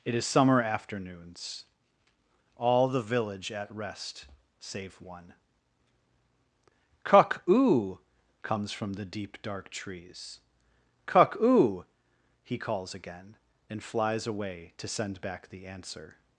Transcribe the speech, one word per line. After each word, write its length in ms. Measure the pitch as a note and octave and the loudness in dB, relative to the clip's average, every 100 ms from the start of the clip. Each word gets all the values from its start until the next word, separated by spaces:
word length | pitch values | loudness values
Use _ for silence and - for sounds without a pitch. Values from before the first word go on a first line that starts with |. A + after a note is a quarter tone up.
It 120 | - | -2
is 100 | A#2 | -4
summer 380 | - D3 C3 B2+ | 4 6 6 6
afternoons. 1040 | A2+ G#2+ - G2+ F2+ F2 E2+ E2+ - - - _ _ _ _ _ _ _ _ - | 2 -4 -6 -10 -10 -14 -16 -14 -14 -14 -18 _ _ _ _ _ _ _ _ -2
All 320 | A#2+ B2 C3 | 4 4 4
the 140 | C3 | 0
village 500 | G#2+ B2 G#2+ G2 F#2 | 0 -2 -2 -6 -8
at 180 | G#2 G#2 | -8 -8
rest 520 | G#2 G2+ F2 - - - - _ _ | -8 -10 -10 -14 -16 -20 -20 _ _
save 360 | - G#2+ F#2+ - | -12 -12 -12 -16
one. 320 | F#2 F2 F2 - _ _ _ _ _ _ _ _ _ _ _ _ _ _ _ _ | -18 -18 -20 -20 _ _ _ _ _ _ _ _ _ _ _ _ _ _ _ _
"Cuck 380 | - G3+ - - - | 6 8 8 -2 2
oo!" 520 | A3 C4 C#3 F#2+ F#2 _ _ _ _ | 4 6 4 0 -10 _ _ _ _
comes 300 | - G#2+ G#2 | -4 -4 -4
from 220 | - G#2 | -6 -6
the 100 | G2 | -6
deep 320 | G2 G#2+ G2 - | -8 -10 -10 -12
dark 260 | A2+ G2 - | -10 -10 -12
trees; 720 | - - F2+ F2 - - - _ _ _ _ _ _ - | -14 -12 -14 -16 -16 -16 -18 _ _ _ _ _ _ 2
"Cuck 300 | F#3 D#3+ - | 6 6 4
oo!" 420 | A#3 B3+ B2 F#2 - _ _ _ _ _ | 4 6 4 0 -14 _ _ _ _ _
he 120 | _ A#2+ | _ -8
calls 380 | - G2+ F#2 | -4 -6 -6
again, 420 | F#2+ F#2 F2 F#2+ A2 _ _ _ | -12 -14 -16 -20 -20 _ _ _
and 160 | G#2+ | -12
flies 420 | - A#2 A2 A2+ A#2 | -6 -2 -2 -2 -4
away 460 | G#2 G2+ F2 E2 - | -6 -8 -10 -16 -14
to 100 | G#2+ | -10
send 320 | - G#2 F#2 | -6 -6 -6
back 300 | G2 F2+ - | -10 -10 -14
the 160 | F#2 F#2 | -16 -14
answer. 500 | F#2+ F2+ - D#2+ _ _ | -14 -14 -16 -18 _ _